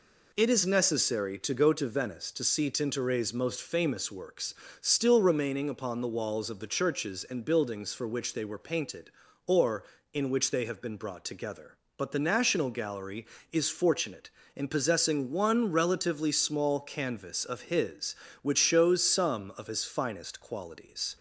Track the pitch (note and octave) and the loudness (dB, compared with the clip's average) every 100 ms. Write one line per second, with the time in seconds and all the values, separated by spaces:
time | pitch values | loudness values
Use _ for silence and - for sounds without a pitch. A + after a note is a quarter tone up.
0 | _ _ _ - A#3 A#3+ F3 G3 F3 C#3 | _ _ _ 2 4 4 4 4 4 2
1 | - A2+ G2 G2 - B2+ D3+ D3+ C3+ B2 | 2 0 -2 -4 -4 4 4 4 0 -2
2 | A#2 E2 - - B2 - D3 - D3 C3+ | -2 -6 -12 -4 -2 0 0 0 -2 0
3 | B2+ B2+ G#2 A#2+ B2+ A2+ - E3+ E3 G#2 | 0 0 0 -2 -2 -4 -4 0 0 -2
4 | - F#2+ D#2+ - - - - - - - | -6 -8 -12 -10 -10 -10 -20 -8 0 4
5 | A#3 A#3+ F#3 D#3 C#3+ C3+ C#3+ B2+ B2+ A#2+ | 6 8 6 4 0 -2 -4 -4 -4 -2
6 | B2 A2+ A2 A2 G#2+ G2+ G#2+ - F3+ D3 | -2 -2 -2 -2 -4 -8 -6 0 0 0
7 | G#2 F#2 - B2+ A2+ E3 C3 G#2 G#2 - | -6 -8 -8 -6 2 2 2 -2 -8 -6
8 | A#2 A#2+ - A#2+ G#2+ G#2 - E3 C#3+ F2+ | -4 -4 -4 -6 -6 -8 -4 -4 -4 -10
9 | - _ - _ - F#3 B2+ G#2+ - - | -16 _ -20 _ 2 4 4 0 -8 -20
10 | _ D3 C#3 C3 - C3 A#2 G#2 A#2 G#2+ | _ -4 0 0 0 0 -2 -4 -8 -6
11 | G#2 F2 - F#2+ A2 F#2+ D2+ - _ - | -8 -8 -12 -8 -8 -8 -14 -20 _ -8
12 | C3+ C#3+ D3+ G#3+ A#3+ F3 C3+ A#2 G#2+ G2+ | -4 -2 0 2 2 0 0 -2 -6 -6
13 | G2 G#2+ - - - D#3+ C#3+ - F3 - | -8 -10 -12 -20 -4 -2 -2 2 2 4
14 | G#2+ F2 - _ - - C#3 D3+ C#3 E3 | -2 -8 -18 _ -18 -8 -2 0 2 2
15 | - D3+ B2+ E3 G#3 A3+ A3 D#3+ F3 F#3 | 2 0 0 0 2 2 4 4 2 2
16 | F3 D3+ D#3 C#3+ - D3 D3 C#3+ - - | 0 0 0 0 0 0 2 0 -2 -4
17 | C3+ A2 F2+ - - B2 - E3+ G#2 D2+ | -4 -4 -6 -8 -6 -8 -2 0 0 -4
18 | - - - - C#3+ C3+ - E3 E3+ F3+ | -10 -10 -18 -6 -2 2 4 6 6 4
19 | - - E3+ A2+ G2 - A2 A2 - - | 2 2 2 0 -6 -12 -8 -6 -4 -4
20 | B2+ F#2+ D#2+ - - A2 E2+ E2 - - | -4 -6 -12 -16 -10 -8 -8 -14 -16 -8
21 | - - | -8 -8